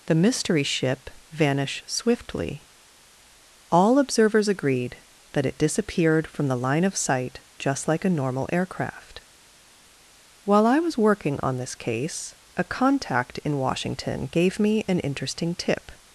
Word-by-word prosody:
The 170 - +3
mystery 190 - +3
ship 130 -1 -1 0.2
vanish 140 -3 0
swiftly; 235 0 -3 1.0
all 200 +11 +7
observers 220 -5 +4
agreed 135 -11 -1 0.4
that 145 -2 0
it - - -3
disappeared 160 -1 +2
from 150 - -3
the 130 - 0
line 130 +7 +1
of 195 +2 0
sight 130 -9 -1 0.2
just 135 0 -2
like 160 +1 +1
a 195 - +2
normal 135 -6 -1
aircraft. 180 +2 -4 1.2
While 205 +1 +5
I 250 +6 +5
was 325 -3 -2
working 205 - +2
on 130 - -1
this 125 +1 -7
case, 120 +8 -5 0.2
a 180 - +1
contact 255 - 0
in 145 -1 -1
Washington 130 - -3
gave 175 +7 +1
me 215 0 +2
an 185 -2 +1
interesting 140 +4 -4
tip. - - -3
165 Hz, 135 wpm, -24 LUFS, 135-210 Hz, 1.2 s, all